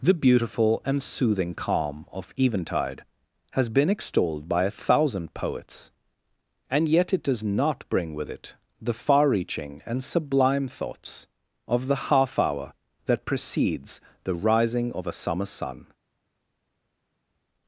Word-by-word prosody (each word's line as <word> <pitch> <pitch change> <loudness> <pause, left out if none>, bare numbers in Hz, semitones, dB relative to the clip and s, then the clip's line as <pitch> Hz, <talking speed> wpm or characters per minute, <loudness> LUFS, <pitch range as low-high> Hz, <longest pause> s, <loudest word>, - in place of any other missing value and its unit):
The 185 - +6
beautiful 115 -6 +3
and 135 +1 0
soothing 105 -10 +1
calm 75 -2 -3
of 95 -1 -10
eventide 115 -10 -1 0.5
has 130 -3 +1
been 140 +6 +3
extolled 80 - 0
by 85 +1 +2
a 95 - 0
thousand 105 - +1
poets, - - -5 0.8
and 150 +3 +2
yet 175 +4 +3
it 190 - +2
does 125 -6 0
not 130 +9 0
bring 80 -4 -1
with 75 -1 -5
it - - -11 0.3
the 120 0 -2
far 140 +4 +4
reaching 75 - -3
and 125 +3 -3
sublime 135 -3 +2
thoughts - - -7 0.4
of 120 +2 0
the 140 0 -1
half 135 -2 +3
hour 70 -2 -1 0.3
that - - 0
precedes 70 - +1 0.2
the 95 - -1
rising 115 +5 +2
of 90 - -6
a 85 - -3
summer 90 +4 -1
sun. 65 -9 -3
115 Hz, 135 wpm, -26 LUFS, 90-135 Hz, 0.8 s, The